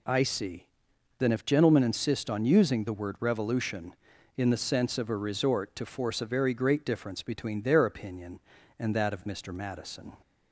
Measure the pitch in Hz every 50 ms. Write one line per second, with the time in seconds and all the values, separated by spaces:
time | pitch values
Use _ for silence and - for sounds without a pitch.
0 | _ - 127 131 135 - - - 117 92 82 87 - _ _ _ _ _ _ _
1 | _ _ _ _ 131 117 113 110 - - 143 143 165 160 156 143 127 117 110 -
2 | - 151 139 - - - 110 104 110 123 170 214 196 135 131 113 104 113 107 98
3 | 104 101 98 - 120 120 117 107 107 107 123 127 - - - 92 82 87 - _
4 | _ _ - _ _ _ _ - 127 123 123 110 - - 139 127 123 123 - -
5 | 117 107 113 101 104 104 101 - - 139 123 101 98 - _ - 120 - - -
6 | 127 117 107 - 120 107 123 131 135 131 123 110 127 131 147 147 - - 113 -
7 | - 104 92 - - - 113 - - 113 107 104 101 127 151 160 127 104 - -
8 | - 98 90 90 87 87 90 - _ _ - - - _ _ - 117 110 104 110
9 | 107 104 101 92 - 104 95 - - 95 90 90 101 98 92 82 - - - -
10 | - - - - _ _ _ _ _ _